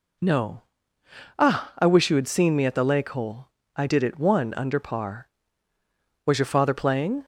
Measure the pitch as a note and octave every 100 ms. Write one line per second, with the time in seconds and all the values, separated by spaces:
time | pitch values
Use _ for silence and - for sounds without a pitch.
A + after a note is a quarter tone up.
0 | _ _ F3+ C#3+ G#2+ - _ _ _ _
1 | _ - - - C#4+ E3+ - - F3 F3
2 | - D3 C3+ - E3+ D3 C3+ C3 C3 C#3+
3 | C3 C3+ A2 A2 - _ _ - C#3+ D3
4 | B2 D3 E3 G#3+ A2+ - C3+ C#3+ - A2+
5 | G#2 G#2+ - _ _ _ _ _ _ _
6 | _ _ - C3+ C3+ C#3+ C#3 C3 C#3 C3+
7 | D#3+ C#4